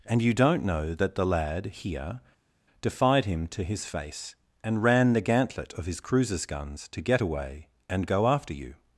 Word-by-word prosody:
"And 120 0 +2
you 120 0 +4
don't 140 +9 +4
know 80 -4 -2
that 95 +3 -1
the 95 - +1
lad, 85 0 -1
here, - - -8 0.6
defied 130 0 +3
him 85 -4 -3
to - - -6
his 105 -2 -5
face 75 -4 -8 0.3
and 110 0 -1
ran 120 +1 +6
the 115 - +3
gantlet 120 +3 0
of - - -8
his 90 -1 -6
cruisers' 120 -10 0
guns 75 0 -9
to - - -9
get 125 0 +2
away 75 - -5 0.2
and 90 -1 -2
go 100 +4 +2
after 145 - +1
you." 70 -5 -12
95 Hz, 185 wpm, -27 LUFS, 80-120 Hz, 0.6 s, ran